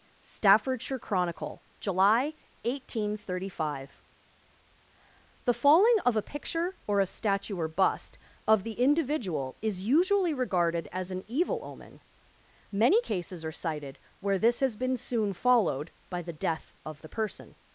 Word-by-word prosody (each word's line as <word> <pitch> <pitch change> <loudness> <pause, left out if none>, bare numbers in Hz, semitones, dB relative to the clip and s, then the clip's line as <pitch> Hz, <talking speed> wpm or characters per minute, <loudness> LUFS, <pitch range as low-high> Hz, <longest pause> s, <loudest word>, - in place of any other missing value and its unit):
(Staffordshire 240 +6 +2
Chronicle, 180 -6 -3 0.2
July, 210 - +3 0.3
eighteen 230 -4 -2
thirty 190 -3 -6
five). 140 -3 -4 1.4
The 245 - +4
falling 345 - +6
of 245 -2 +3
a 215 - +2
picture 330 - -3
or 205 -1 +1
a 195 - +3
statue 200 0 -1
or 165 -2 -1
bust 180 +4 +1 0.3
of 220 -3 +5
the 225 +1 -5
individual 250 - 0
is 205 -3 -2
usually 355 - +3
regarded 175 - 0
as 185 0 -2
an 185 0 -4
evil 350 - 0
omen. - - -12 0.7
Many 235 - +4
cases 180 - -2
are 160 - -2
cited 150 -4 -4 0.2
where 195 -1 0
this 235 +6 +3
has 265 -5 +2
been 255 +3 -1
soon 220 -4 0
followed 185 - +2 0.2
by 180 -1 -3
the 170 0 -7
death 160 0 -3
of 155 -2 -8
the 155 - -11
person. 220 -2 -4
210 Hz, 140 wpm, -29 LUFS, 180-255 Hz, 1.4 s, falling